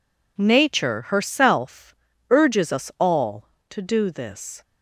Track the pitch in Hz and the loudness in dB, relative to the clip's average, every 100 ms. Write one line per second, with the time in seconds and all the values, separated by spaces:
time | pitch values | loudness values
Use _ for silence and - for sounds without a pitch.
0 | _ _ _ - 208 240 302 - 135 107 | _ _ _ -2 2 4 2 -2 -4 -6
1 | - 196 - - 262 147 127 - - _ | -4 -4 -4 0 2 2 -2 -14 -20 _
2 | _ _ _ 269 311 214 165 135 - - | _ _ _ 4 4 2 -2 -4 -8 -2
3 | 180 160 113 104 _ _ _ - 180 226 | 0 2 -2 -6 _ _ _ -12 -2 -2
4 | 202 147 117 95 - - _ _ | -2 -4 -12 -12 -18 -18 _ _